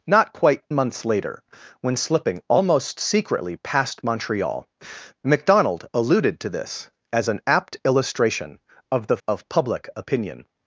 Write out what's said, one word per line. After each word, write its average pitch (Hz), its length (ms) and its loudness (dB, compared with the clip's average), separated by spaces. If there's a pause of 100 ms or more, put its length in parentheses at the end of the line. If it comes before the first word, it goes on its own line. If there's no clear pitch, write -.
Not 202 280 4
quite 147 400 4
months 131 320 -2
later, 95 380 -2 (380)
when 127 140 0
slipping 123 540 -2
almost 170 500 2
secretly 98 580 -2
past - 460 -4
Montreal, 101 640 -4 (560)
Macdonald 143 680 2
alluded 120 480 2
to 107 80 -6
this - 420 -8 (220)
as 113 160 0
an 104 180 -4
apt 156 380 0
illustration 123 720 0 (320)
of 120 160 -2
the 120 100 2 (100)
of 104 220 -4
public 127 460 0
opinion. 98 500 -6 (200)